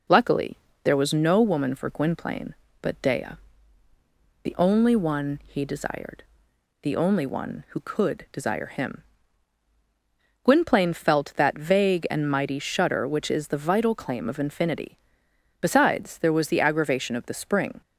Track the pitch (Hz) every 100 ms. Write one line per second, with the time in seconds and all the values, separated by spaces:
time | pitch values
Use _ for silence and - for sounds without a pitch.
0 | _ 185 240 - - - _ _ 147 143
1 | 143 156 156 196 233 156 135 135 139 -
2 | 151 165 - - - - _ _ - -
3 | 135 82 - 50 - _ _ _ _ _
4 | _ _ _ _ - - 180 214 233 233
5 | 160 147 143 143 - - 139 147 - -
6 | - - - _ _ _ _ _ 151 -
7 | 175 202 135 - - - - - - -
8 | 185 - - - 113 101 - - 131 -
9 | _ _ _ _ _ _ _ _ _ _
10 | _ _ _ _ - 302 339 220 175 165
11 | - 147 139 - 143 - 156 190 196 180
12 | - 151 147 139 139 139 - - 170 -
13 | 123 151 - 147 147 143 151 202 226 220
14 | - 123 78 147 147 - 170 147 - _
15 | _ _ _ _ _ _ 170 269 254 -
16 | - - 165 160 156 170 147 156 151 127
17 | - 120 - - - 202 151 - _